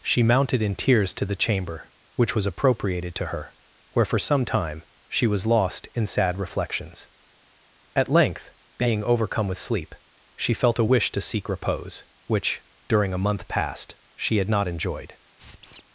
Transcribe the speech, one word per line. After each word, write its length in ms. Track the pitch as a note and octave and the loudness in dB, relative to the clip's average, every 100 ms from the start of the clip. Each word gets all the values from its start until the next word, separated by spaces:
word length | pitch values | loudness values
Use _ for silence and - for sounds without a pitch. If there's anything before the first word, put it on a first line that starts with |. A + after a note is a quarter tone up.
She 220 | - - | 0 2
mounted 380 | A#2 B2 C#3 A#2+ | 4 4 2 0
in 140 | G#2+ | 0
tears 380 | G2 - A#2 G2 | 0 4 4 4
to 120 | - | 0
the 100 | F#2+ | -2
chamber 520 | G2 - G2 F2+ E2 - _ _ - | -2 0 0 -2 -8 -12 _ _ 0
which 180 | A#2 | 0
was 100 | A2 | 2
appropriated 680 | F#2+ - C3+ A#2+ G2+ F2+ F2+ | -2 2 2 2 -2 -2 -4
to 120 | - F2 | -6 -4
her, 280 | D#2 D2+ - _ _ _ | -6 -8 -18 _ _ _
where 120 | B2 | 0
for 140 | A2 A2+ | 2 2
some 260 | - C#3+ | 2 2
time 380 | B2 A2 E2 D#2 - _ _ | 2 0 -2 -6 -14 _ _
she 180 | - | -2
was 220 | A2+ G2+ G#2 | 0 2 2
lost 400 | A2+ F#2 - - | 2 2 -2 -4
in 100 | A#2+ | -2
sad 320 | G#2+ - F#2 F2+ | 0 2 2 0
reflections. 720 | F#2 - E2+ - E2 - - _ - _ _ _ _ _ _ | -4 -4 -4 -6 -8 -12 -14 _ -20 _ _ _ _ _ _
At 160 | C3+ C3 | -2 2
length, 400 | D#3 B2+ E2+ - - _ - | 2 2 -2 -14 -20 _ -4
being 260 | B2 G#2+ | 0 0
overcome 440 | A2 A#2 G#2+ - G2+ | 2 0 0 -2 -2
with 100 | F#2 | -2
sleep, 380 | - G#2+ D#2+ - _ _ _ | -2 -2 -4 -16 _ _ _
she 180 | - - | -8 -2
felt 240 | A#2 B2 A#2 | 2 2 2
a 80 | |
wish 300 | A2+ B2 - | 2 2 2
to 80 | G2 | -2
seek 300 | - G#2 - | -2 -2 -4
repose, 560 | F#2+ - F2 - - - _ - | -4 -2 -4 -6 -10 -10 _ -2
which, 360 | G#2+ - - - _ _ | 0 0 -6 -10 _ _
during 260 | A2 G2 | 2 2
a 60 | F#2 | 0
month 300 | G2+ G2+ - | 0 -2 -2
past, 480 | G#2+ D2+ C#2 - - _ | -2 -2 -6 -10 -12 _
she 220 | - - G#2+ | -10 -2 0
had 120 | F#2+ | 2
not 200 | G#2+ F#2 | 0 0
enjoyed. 480 | E2 F#2+ D2 C2+ - _ _ - - - - _ | -4 -4 -6 -10 -20 _ _ -20 -16 -10 -12 _